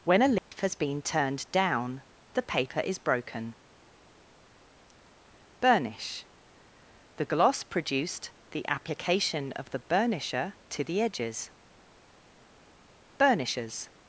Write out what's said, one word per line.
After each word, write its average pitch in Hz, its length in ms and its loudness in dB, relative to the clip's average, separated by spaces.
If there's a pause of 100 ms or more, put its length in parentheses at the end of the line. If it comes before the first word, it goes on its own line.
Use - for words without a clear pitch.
When 185 200 6
a 269 40 6
leaf - 340 0
has 190 120 0
been 143 300 -4
turned 139 480 0
down 135 520 0 (280)
the 247 100 0
paper 135 380 -2
is - 180 -2
broken. 120 580 -2 (2000)
BURNISH., 170 640 2 (920)
The 151 80 -2
gloss 190 380 2
produced - 680 -4 (220)
the - 160 -4
application 151 880 -2
of - 180 -10
the 131 80 -4
burnisher 185 760 -2 (160)
to - 140 -4
the 175 180 -2
edges. 120 480 -4 (1700)
BURNISHERS. 139 720 2 (180)